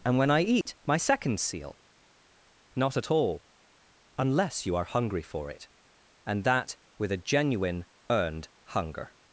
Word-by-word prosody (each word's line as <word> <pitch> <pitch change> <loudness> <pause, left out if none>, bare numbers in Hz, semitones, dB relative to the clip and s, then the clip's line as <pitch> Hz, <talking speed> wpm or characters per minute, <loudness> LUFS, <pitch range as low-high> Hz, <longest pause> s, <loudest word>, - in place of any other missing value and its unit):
And 125 +1 +3
when 135 +2 +5
I 150 +2 +6
eat 235 +8 +2
my 145 +1 +4
second 160 - +2
seal? - - -3 1.0
Not 130 +1 +1
at - - -2
all, 160 0 +2 0.7
unless 135 +8 +1
you 90 -2 -1
are 90 0 0
hungry 110 -7 -1
for 75 -2 -8
it; - - -15 0.6
and 100 -1 -2
that 125 -1 +2 0.2
with 105 -2 -3
a 100 - +1
genuine 95 -6 +1 0.2
earned 80 -1 0
hunger. 80 -2 -5
125 Hz, 150 wpm, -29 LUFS, 90-145 Hz, 1.0 s, I